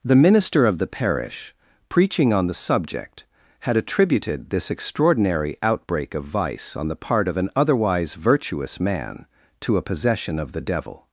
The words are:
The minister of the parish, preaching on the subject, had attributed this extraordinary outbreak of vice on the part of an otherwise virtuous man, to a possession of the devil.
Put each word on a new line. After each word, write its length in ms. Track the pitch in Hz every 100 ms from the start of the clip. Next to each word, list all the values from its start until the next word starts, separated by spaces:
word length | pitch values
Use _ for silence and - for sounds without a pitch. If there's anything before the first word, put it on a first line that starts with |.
The 120 | 123
minister 500 | 131 165 214 185 156
of 140 | 117 82
the 80 | 92
parish, 640 | - 110 69 58 - - _ _ _ _
preaching 460 | 170 196 - 131
on 140 | 104 90
the 80 |
subject, 680 | 87 - 123 80 62 - - _ _ _ _
had 160 | - 113
attributed 720 | - - 190 123 - 73 62
this 220 | 95 -
extraordinary 880 | - - - 160 139 98 82 76 -
outbreak 540 | 113 113 - 82 69
of 80 | 76
vice 520 | 71 101 82 57 -
on 120 | - 78
the 80 |
part 320 | 80 - 117 92
of 100 | 85
an 140 | 95
otherwise 600 | 131 151 127 104 90 82
virtuous 640 | 82 87 143 - 78 67 -
man, 480 | 95 87 55 52 - _ _ _
to 180 | - 101
a 60 |
possession 580 | - 85 117 110 - 78
of 140 | 71
the 80 | 80
devil. 440 | 69 85 - 50 _